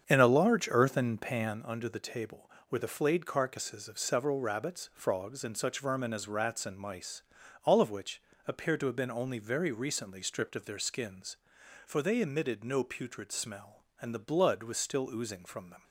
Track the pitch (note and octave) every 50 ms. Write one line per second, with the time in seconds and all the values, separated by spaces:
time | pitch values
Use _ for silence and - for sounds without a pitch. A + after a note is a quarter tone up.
0 | _ - D3+ C3+ B2+ A#2+ B2+ D3 F3+ A#3 A#3+ G#3 - - - A#2 B2+ C3+ - C#3+
1 | B2+ A#2+ A2+ G#2 - - C3 A#2 A2 A2 G#2+ A2 - A#2+ A2+ A#2 A#2 A2+ G#2+ A2
2 | - - - B2 A2 G#2 - - - _ - - - _ C3+ A#2 A#2+ - - -
3 | D#3 D3 E3 F3+ E3+ - - C#3 C3 B2+ - A#2+ - - - G#2+ - A2+ G2+ -
4 | - - C#3+ B2 B2+ D3 C#3 C#3 B2+ G#2+ G#2 A2 A#2 E3+ F3+ - - - _ -
5 | - B2+ G2+ F#2 F#2+ G#2 C3+ C3+ - A#2 G#2+ - - C3 - - C3+ C#3 C3 C3
6 | B2+ A#2 A2 G#2 F#2 G#2 G#2 G#2+ A2 A#2 A2+ - - G#2+ F#2+ G2 G2 G2+ F#2+ F2+
7 | - - - - _ _ _ - - - - - _ D3+ F#3 A3+ G3 A2 G#2 G2
8 | F#2 - - - _ _ - _ _ - - - - E3 D#3+ C#3+ C#3+ C3 A#2+ B2+
9 | C3 B2+ A2+ A#2+ B2 C3 B2+ A2+ G#2 G#2+ B2 D3 F#3 D#3+ A#2 G#2 B2+ D3 C#3 -
10 | A2+ G2 F#2 F#2+ F2+ - - - A2+ - - A#2+ - - G#2 G2 - - - -
11 | A#2+ G2+ F#2+ F#2+ - - - _ _ _ _ _ - - - - - - - D#3
12 | C#3 F3+ A3+ B3 A3 D3 C3+ D#3 D#3 C3 A2+ G2+ A2 A#2+ C3+ C3+ B2 - - -
13 | C3 A#2+ - - G#2 - - - - A2+ G2+ G2+ G#2 - - - _ _ _ _
14 | - A#2+ A#2 A2+ G#2 - D3+ F3 F#3+ D3+ G#2 F#2+ A2 A2+ A2 - - - - C#3
15 | C3 A2+ G#2 A2+ A#2+ G#2+ G2+ F2+ F2 - - A2+ F#2 F2 F2 - _ _